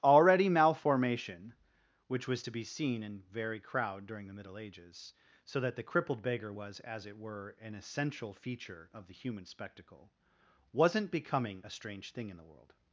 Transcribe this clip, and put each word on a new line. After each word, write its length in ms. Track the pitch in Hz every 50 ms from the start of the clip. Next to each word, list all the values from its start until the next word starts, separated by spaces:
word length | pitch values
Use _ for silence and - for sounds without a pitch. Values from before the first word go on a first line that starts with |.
| -
Already 460 | 139 143 147 165 185 185 185 196 196
malformation, 1040 | 175 160 156 160 156 - - 151 139 127 127 123 120 113 - - 92 85 95 117 120 _ _ _ _ _ _ _ _ _ _
which 200 | _ 127 127 -
was 140 | - 127 120
to 100 | - 127
be 120 | 113 117 110
seen 400 | - - - 156 135 120 113 107
in 200 | 104 104 98 95 92
very 280 | 98 113 110 110 110 107
crowd 480 | - - - 131 117 104 98 98 101
during 200 | 101 110 104 101
the 60 | 98 98
middle 240 | 101 101 95 95
ages 560 | 107 110 104 92 90 85 87 87 - - - _ _ _ _ _ _ _
so 140 | - - 143
that 160 | 127 127 120
the 80 | - 113
crippled 400 | - - 170 170 - 135 113 98
beggar 300 | 127 123 113 107 107
was, 280 | 101 104 104 101 98 -
as 260 | - 120 113 110 90
it 100 | 104 104
were, 380 | 107 107 110 107 101 98 104 - _
an 120 | 110 110 107
essential 600 | 101 - - - 143 143 147 143 - 120 104 98
feature 560 | - - 127 123 117 - - 92 82 82 87 -
of 140 | 110 95
the 60 | 92 92
human 320 | - - 127 113 101 90
spectacle, 680 | - - - 107 95 _ - 90 _ 92 67 73 _ _ _ _ _ _ _ _ _ _ _ _ _
wasn't 400 | - 120 160 175 170 214 208 175
becoming 520 | 175 160 143 - - 135 120 107 98 95
a 80 | 92 107
strange 420 | - - - 107 101 98 - -
thing 160 | _ 123 117 104
in 80 | 90
the 60 | 82
world. 320 | 80 80 78 64 58 _ _ _ _ _